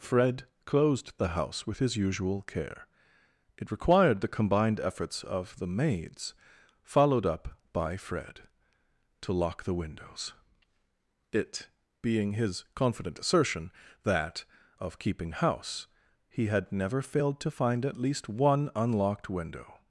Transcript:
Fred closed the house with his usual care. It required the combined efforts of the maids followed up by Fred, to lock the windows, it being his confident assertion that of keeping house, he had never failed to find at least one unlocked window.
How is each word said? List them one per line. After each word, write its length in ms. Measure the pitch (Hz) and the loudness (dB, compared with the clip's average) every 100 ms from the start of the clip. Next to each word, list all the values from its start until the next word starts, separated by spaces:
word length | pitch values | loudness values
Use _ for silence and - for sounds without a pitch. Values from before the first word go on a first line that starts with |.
Fred 420 | - 123 127 127 - _ | 4 4 4 2 -10 _
closed 500 | - 143 151 131 - - | 0 4 4 2 -4 -4
the 100 | 95 82 | -2 0
house 280 | 69 - - | -4 -6 -8
with 100 | 104 | -2
his 180 | 127 | 0
usual 460 | 107 98 92 92 98 | 2 0 0 -2 -2
care. 460 | - 92 71 - - _ _ _ _ _ _ - | -4 -6 -6 -10 -18 _ _ _ _ _ _ -12
It 120 | 214 | -8
required 500 | 107 - 180 175 98 | -2 6 8 8 4
the 140 | 107 | 0
combined 440 | - 104 101 110 107 | 0 2 4 4 2
efforts 440 | 92 - 82 - | -2 -4 -6 -6
of 340 | - 95 90 - | -4 -6 -6 -8
the 100 | 90 | -4
maids 680 | 95 156 92 80 - - - - - _ _ | -2 0 -2 -6 -12 -14 -14 -20 -20 _ _
followed 420 | - 147 143 127 | 0 4 6 4
up 340 | 92 80 - - _ | 2 -2 -8 -14 _
by 260 | 90 80 92 | -2 -2 -6
Fred, 440 | - 85 - - - _ _ _ _ _ _ _ | -8 -8 -8 -18 -20 _ _ _ _ _ _ _
to 100 | - | -4
lock 320 | 90 85 - | 0 0 -2
the 120 | - | -4
windows, 580 | 87 80 - - - - - _ _ _ _ _ _ _ _ _ | -4 -4 -10 -16 -12 -12 -14 _ _ _ _ _ _ _ _ _
it 380 | 110 - - - _ _ _ | -2 -2 -10 -16 _ _ _
being 300 | 120 113 101 | 0 0 0
his 340 | 104 110 90 - | 0 -2 -4 -12
confident 460 | - 127 110 87 80 | -2 0 0 -8 -6
assertion 520 | - 180 139 87 82 - - - | 2 4 4 -2 -8 -16 -20 -6
that 400 | 107 87 76 - - - _ _ | 0 0 0 -8 -16 -20 _ _
of 200 | 92 - | -10 -4
keeping 320 | 107 92 82 | -4 -2 -6
house, 540 | 78 165 85 - - - _ _ _ _ | 0 0 0 -6 -12 -12 _ _ _ _
he 200 | - 107 | -2 0
had 240 | 104 92 | 0 0
never 320 | 98 95 131 | -2 -2 -2
failed 360 | - 151 143 143 | -2 0 0 -2
to 100 | 160 | -6
find 340 | - 120 120 | 0 0 2
at 100 | 127 | -2
least 320 | - 131 143 - | -2 -2 -2 -6
one 440 | 107 143 139 147 | 2 4 4 0
unlocked 540 | 104 117 110 98 104 - | 0 2 2 2 0 -4
window. 480 | 90 80 71 - - _ | -6 -6 -10 -16 -20 _